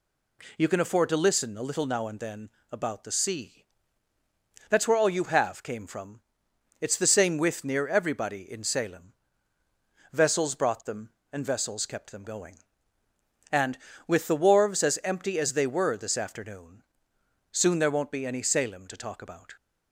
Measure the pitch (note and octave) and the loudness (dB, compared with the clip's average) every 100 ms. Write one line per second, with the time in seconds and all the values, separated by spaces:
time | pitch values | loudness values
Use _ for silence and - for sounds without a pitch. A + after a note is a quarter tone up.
0 | _ _ _ _ - - D#3 F3+ E3 F3+ | _ _ _ _ -20 -2 2 2 2 2
1 | D#3+ D#3+ F#3 - A#2+ G#2 C3 C#3+ C#3+ A#2+ | 2 4 4 2 -4 -6 -6 -4 -2 -2
2 | A2 G#2+ A2 G#2+ G#2+ _ _ A#2 A#2+ G#2 | -4 -8 -10 -10 -14 _ _ -6 -4 -6
3 | A2 - - F3 G2+ _ _ _ _ _ | -6 -2 -2 -4 -8 _ _ _ _ _
4 | _ _ _ _ _ - _ G#3+ A#3 A3+ | _ _ _ _ _ -20 _ 0 4 4
5 | G#3+ F#3 E3+ D#3 G#2 - - A#2 F#2+ A2 | 4 2 2 2 2 -4 -10 -10 -10 -12
6 | G2 G#2+ _ _ _ _ _ _ D#3 - | -12 -18 _ _ _ _ _ _ -4 2
7 | F3+ - F#3 D#3 E3 - C#3 C3+ C#3+ G3 | 4 6 4 2 0 -2 -4 -2 0 0
8 | F3 B2 G#2+ G2+ F#2 A2+ G#2+ C3+ G#2+ F2 | 0 -4 -6 -6 -12 -8 -4 -4 -4 -10
9 | F2+ _ _ _ _ _ _ _ _ _ | -20 _ _ _ _ _ _ _ _ _
10 | _ C3+ D#3 - D#3 C3 C3 A2+ - G#2 | _ 2 4 4 -2 0 0 0 -6 -10
11 | A2 _ _ C#3+ C3 B2 - G#2+ - A2 | -12 _ _ -8 -4 -2 -4 -6 -8 -8
12 | - G#2 G2+ G#2+ E2+ - _ _ _ _ | -12 -16 -12 -12 -14 -20 _ _ _ _
13 | _ _ _ _ _ D3 C3 B2+ - - | _ _ _ _ _ 0 0 -4 -14 -18
14 | - E3 - D#3 F#3 G3+ G#3 F#3+ D3+ - | 0 0 2 4 8 8 6 2 0 0
15 | F#3 F#3 G3 F3 C#3+ C#3 C3+ D3 F#3 A2 | -4 -4 -4 -2 -2 0 0 2 0 -2
16 | G#2+ - G2+ - G#2+ G2 E2 G2+ _ _ | -4 -4 -4 -8 -12 -14 -18 -20 _ _
17 | _ _ _ _ _ - F3+ F3 D3+ D3 | _ _ _ _ _ 2 2 4 2 2
18 | C#3 C#3 C3 B2+ - D#3 A#2+ F#2 F#2 - | -2 -4 -4 -4 0 2 0 -6 -16 -12
19 | A2+ G2 - E2+ - - _ _ _ | -12 -12 -14 -16 -20 -20 _ _ _